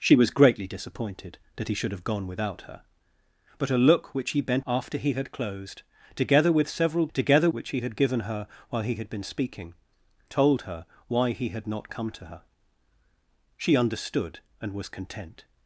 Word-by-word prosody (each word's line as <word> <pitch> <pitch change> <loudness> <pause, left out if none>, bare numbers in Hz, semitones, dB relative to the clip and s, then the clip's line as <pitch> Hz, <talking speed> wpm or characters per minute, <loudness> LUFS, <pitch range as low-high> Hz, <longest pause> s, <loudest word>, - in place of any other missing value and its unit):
She - - +9
was 120 -3 +5
greatly 125 -8 +6
disappointed 95 -1 -9 0.2
that - - -5
he - - -1
should - - -2
have 95 -3 -8
gone 105 -2 -3
without 95 +1 -5
her; - - -16 0.8
but 140 - -1
a 130 - +2
look 140 +4 +5
which 135 -2 -2
he 145 - +1
bent 130 0 -1
after 125 +3 -2
he 145 -1 0
had 135 +1 -5
closed, 100 -5 -7 0.3
together 155 +4 +5
with 150 -2 +3
several 165 0 +1
together 145 +5 +5
which 165 - -2
he 130 - -2
had 120 -3 -6
given 130 -4 +2
her 105 -1 -6 0.2
while 115 -3 -2
he 120 +2 -1
had 110 -1 -8
been 100 -3 -7
speaking, 95 -8 -6 0.6
told 140 -2 +4
her 85 -3 -10 0.2
why 120 0 +2
he 120 -1 -4
had 110 -1 -9
not 105 0 -6
come 115 -2 -6
to - - -15
her. - - -16 1.1
She - - +4
understood 115 -3 -1 0.2
and 105 -3 -6
was 100 -1 -7
content. 95 -1 -12
120 Hz, 190 wpm, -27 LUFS, 105-135 Hz, 1.1 s, She